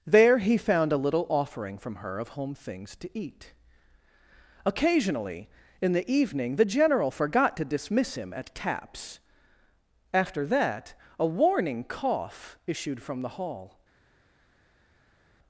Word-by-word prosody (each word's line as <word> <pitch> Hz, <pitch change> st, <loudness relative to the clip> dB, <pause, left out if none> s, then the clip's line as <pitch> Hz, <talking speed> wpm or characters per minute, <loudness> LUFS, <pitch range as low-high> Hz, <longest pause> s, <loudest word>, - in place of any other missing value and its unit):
There 230 Hz, +4 st, +9 dB
he 225 Hz, +2 st, +3 dB
found 185 Hz, -8 st, +2 dB
a 150 Hz, -, +4 dB
little 145 Hz, +5 st, 0 dB
offering 135 Hz, -10 st, -2 dB
from 105 Hz, +1 st, -10 dB
her 95 Hz, +1 st, -7 dB
of 115 Hz, 0 st, -7 dB
home 140 Hz, 0 st, -7 dB
things 100 Hz, -5 st, -12 dB
to 175 Hz, -, -11 dB
eat. 215 Hz, -, -11 dB, 1.1 s
Occasionally, 325 Hz, 0 st, +1 dB, 0.3 s
in 185 Hz, -1 st, +2 dB
the 175 Hz, +5 st, 0 dB
evening, 145 Hz, -, +1 dB
the 225 Hz, -, +6 dB
general 265 Hz, -, +3 dB
forgot 190 Hz, -, +2 dB
to 160 Hz, -, -2 dB
dismiss 150 Hz, -, -1 dB
him -, -, -9 dB
at -, -, -10 dB
taps. -, -, -7 dB, 0.9 s
After 180 Hz, -6 st, +1 dB
that -, -, 0 dB, 0.3 s
a 160 Hz, -, +3 dB
warning 165 Hz, -, +2 dB
cough 255 Hz, -, -5 dB
issued 150 Hz, -6 st, -5 dB
from 130 Hz, -3 st, -7 dB
the 125 Hz, 0 st, -8 dB
hall. 150 Hz, -, -9 dB
160 Hz, 130 wpm, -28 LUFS, 135-220 Hz, 1.1 s, There